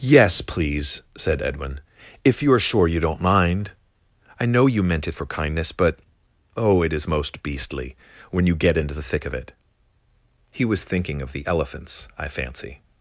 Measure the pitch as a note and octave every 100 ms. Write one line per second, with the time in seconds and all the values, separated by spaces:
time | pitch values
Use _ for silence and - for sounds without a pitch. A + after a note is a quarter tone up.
0 | B2+ C#3+ G2+ - - - D2+ D2 C#2+ -
1 | _ - - C#2+ C2 C#2 C#2 C2+ _ _
2 | - - C3+ A#2+ D3 B2 - A2 E2+ E2
3 | D#2+ D#2+ F2+ G2 F2 F#2 G2+ - _ _
4 | _ _ _ - A#2+ B2 C3+ A2+ F2+ D#2+
5 | E2 - D2 - D2+ D#2+ D#2+ - F#2 -
6 | _ _ _ _ _ - A2 F#2+ E2 D2+
7 | E2+ D2+ C#2+ - D2+ C#2 - C#2 C2 -
8 | _ - - F#2 F2+ D#2+ F2 D#2+ D2 D2
9 | D2 D#2 C#2 B1 - _ _ _ _ _
10 | _ _ _ _ _ - A#2+ G2 - F2+
11 | F2+ D2 C2 C#2 D2+ E2+ C#2+ C2+ - -
12 | - - D2 - B1+ - - B1 _ _